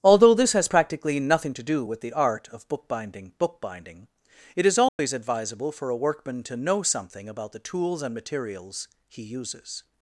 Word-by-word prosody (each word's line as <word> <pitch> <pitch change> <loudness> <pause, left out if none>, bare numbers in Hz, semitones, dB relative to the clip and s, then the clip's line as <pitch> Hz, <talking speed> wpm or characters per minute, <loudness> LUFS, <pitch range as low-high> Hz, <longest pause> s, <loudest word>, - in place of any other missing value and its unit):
Although 205 +4 +11
this 245 +1 +4
has 195 -4 +4
practically 160 -4 +2
nothing 150 +1 +2
to 125 - -11
do 145 0 -1
with 115 -1 -7
the 120 - -8
art 110 -2 0
of 115 -1 -17
bookbinding 110 -10 -8
bookbinding, 100 - -6 0.5
it 180 - +2
is 195 -1 +6
always 200 - +3
advisable 115 +1 -4
for 140 -3 -8
a 120 - -1
workman 135 -3 -4
to 125 0 -9
know 190 +10 0
something 100 - -1
about 110 -1 -10
the - - -15
tools 175 -3 -3
and 130 -4 -5
materials 105 -9 -8 0.2
he 115 - -15
uses. 120 +2 -9
135 Hz, 180 wpm, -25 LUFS, 110-165 Hz, 0.5 s, Although